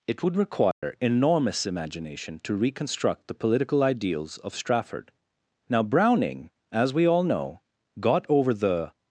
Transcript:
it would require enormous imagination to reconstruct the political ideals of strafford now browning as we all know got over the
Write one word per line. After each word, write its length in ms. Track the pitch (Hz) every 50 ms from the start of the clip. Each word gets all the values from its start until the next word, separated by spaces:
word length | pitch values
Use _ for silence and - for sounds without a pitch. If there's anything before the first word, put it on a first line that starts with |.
| _
it 160 | - 117 - -
would 120 | 185 175
require 600 | 196 202 - - - 113 95 - _ - 73 - _
enormous 640 | 127 117 120 123 135 151 170 160 139 104 95 - -
imagination 760 | 101 90 87 80 78 - 85 82 76 71 71 - - 80 80 -
to 120 | - 107
reconstruct 720 | 98 110 131 131 - 151 135 - - - 113 85 _ _
the 60 | - 113
political 500 | _ - 113 110 127 135 - 147 143 135
ideals 540 | 135 135 117 104 92 82 76 78 80 - -
of 160 | - - -
strafford 560 | - - - 123 117 107 - - 67 - - _ _ _ _ _ _ _ _ _ _ _ _
now 140 | 123 113 110
browning 680 | 107 120 165 208 233 247 190 107 73 65 65 - - _ _ _ _
as 220 | - 113 123 135 131
we 120 | 160 170
all 160 | 170 170 175 180
know 380 | 175 117 80 69 67 - - _ _ _ _ _ _ _ 104
got 260 | 101 113 135 185 -
over 260 | - 151 143 131 127 117
the 400 | 101 107 98 90 85 80 76 _ _ _ _